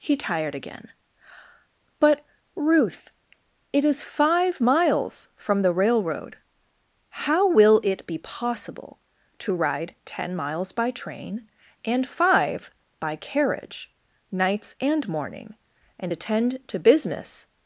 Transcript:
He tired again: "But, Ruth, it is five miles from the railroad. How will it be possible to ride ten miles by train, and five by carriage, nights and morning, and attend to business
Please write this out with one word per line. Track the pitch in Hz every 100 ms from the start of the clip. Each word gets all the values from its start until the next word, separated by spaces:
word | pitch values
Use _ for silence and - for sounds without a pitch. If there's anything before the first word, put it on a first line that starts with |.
He | - 285
tired | - 165 156
again: | 143 - - - _ _ _ - - - _ _ _ _ _
"But, | 302 294 _ _ _
Ruth, | - 294 330 208 - - _ _ _ _ _ _
it | 277
is | 294 277
five | - - 294 349 370 359
miles | 240 294 349 165 104 - -
from | _ - 202
the | 185
railroad. | 170 208 240 175 151 - - _ _ _ _ _ _ _
How | - - 320 392
will | 285 208 214
it | 208 190 -
be | 160
possible | - - 240 240 - - - - _ _ _ _
to | -
ride | 180 151 143 165 _
ten | - - 175
miles | 180 143 160 185
by | - 233
train, | 247 175 135 165 208 - _ _ _
and | - 254 254
five | - 349 262 147 151 - _ _ _
by | 156 156
carriage, | - 285 269 - - - - _ _ _ _
nights | 185 185 208 - -
and | 269 311 220
morning, | 156 127 - 50 - _ _ _ -
and | 180
attend | 165 - 220 240 262 -
to | 180
business | 202 302 208 - - - - _